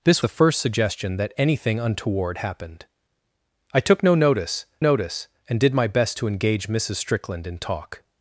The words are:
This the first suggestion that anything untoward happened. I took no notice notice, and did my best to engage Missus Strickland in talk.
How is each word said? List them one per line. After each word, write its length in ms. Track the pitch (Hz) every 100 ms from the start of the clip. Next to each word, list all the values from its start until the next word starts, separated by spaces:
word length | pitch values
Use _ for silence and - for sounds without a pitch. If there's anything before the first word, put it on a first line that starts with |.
This 200 | - 175
the 80 | 117
first 320 | - 165 -
suggestion 560 | 127 110 107 - 98 92
that 160 | 104 -
anything 420 | 143 147 117 110
untoward 600 | 117 104 113 98 90 90
happened. 480 | 101 92 85 82 - _ _ _ _ _ _ _ _
I 80 | 135
took 220 | - 196
no 140 | 185 170
notice 500 | 147 113 82 - - _
notice, 500 | 151 135 87 - - _ _
and 100 | 113
did 140 | 135
my 140 | 131 117
best 280 | 123 113 -
to 100 | 113
engage 420 | 98 107 107 98
Missus 280 | 110 - 101
Strickland 480 | - 110 - 87 87
in 120 | 87
talk. 440 | - 85 - - _ _